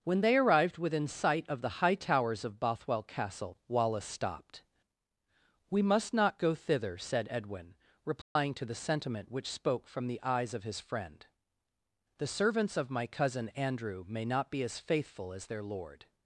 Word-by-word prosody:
When 180 +3 +3
they 225 +3 +7
arrived 180 -10 +7
within 160 -3 0
sight 155 +2 +2
of 145 -4 -4
the 125 - -3
high 175 0 +6
towers 120 - +2
of 110 -4 -7
Bothwell 115 -2 0
Castle, 95 -3 -6
Wallace 115 -5 +1
stopped. - - -6 1.1
"We 200 +3 +3
must 205 +1 +4
not 210 -4 +4
go 165 -2 +3
thither," 135 - -1
said 105 +3 -1
Edwin, 100 -6 -7 0.3
replying 150 -2 -1
to 130 - -6
the 115 - -6
sentiment 130 -7 -3
which 135 +1 -4
spoke 120 - -1
from 130 -2 -5
the 120 -2 -5
eyes 125 -1 0
of 115 - -6
his 105 -4 -5
friend; 95 -7 -7 0.9
"the 145 - -3
servants 210 - +2
of 145 -5 0
my 120 -3 -1
cousin 125 -3 -1
Andrew 115 -6 -3
may 110 +1 -5
not 130 +3 0
be 140 -3 -2
as 120 - -4
faithful 145 - -2
as 95 +1 -10
their 110 -2 -6
lord!" 100 -3 -9
125 Hz, 175 wpm, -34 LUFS, 110-155 Hz, 1.1 s, they